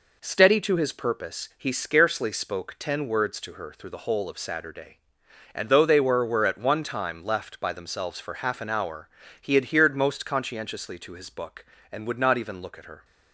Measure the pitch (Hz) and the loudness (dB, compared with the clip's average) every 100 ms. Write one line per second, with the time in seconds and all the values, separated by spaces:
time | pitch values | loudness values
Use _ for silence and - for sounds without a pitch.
0 | _ _ - - 190 214 - 175 147 - | _ _ -8 6 6 6 2 0 0 -2
1 | 120 113 82 - - _ 131 123 - 151 | -4 -4 -8 -10 -14 _ -4 -4 2 6
2 | 170 - 113 104 - 95 - - 151 147 | 6 4 -4 -4 -4 -6 -6 -10 -4 -4
3 | 135 110 104 - - 85 80 - 92 87 | 0 0 0 -2 -12 -12 -14 -12 -12 -8
4 | - 107 90 80 - 82 80 80 80 _ | -2 -2 -2 -8 -8 -8 -8 -14 -16 _
5 | _ _ _ - - - 113 139 156 151 | _ _ _ -20 -14 -8 4 6 8 6
6 | 131 123 120 117 104 92 123 156 151 113 | 6 2 2 2 2 2 0 0 -2 -4
7 | 90 82 92 107 - - 92 87 85 98 | -4 -6 -2 -2 -4 -6 -6 -4 -8 -6
8 | 90 - - 85 127 120 110 110 90 78 | -6 -6 -10 -6 -4 -4 -4 -2 -4 -8
9 | - _ - - - 139 123 156 156 135 | -16 _ -20 -16 4 4 6 4 4 4
10 | 139 - - 139 120 110 107 107 - 87 | 0 0 -4 -4 -2 -8 -8 -8 -10 -12
11 | - 87 92 - 82 - - - - 107 | -12 -14 -12 -10 -10 -12 -20 -20 -14 -8
12 | 107 117 131 123 110 95 90 - - 78 | -6 0 2 2 -2 -8 -10 -12 -16 -18
13 | _ _ _ | _ _ _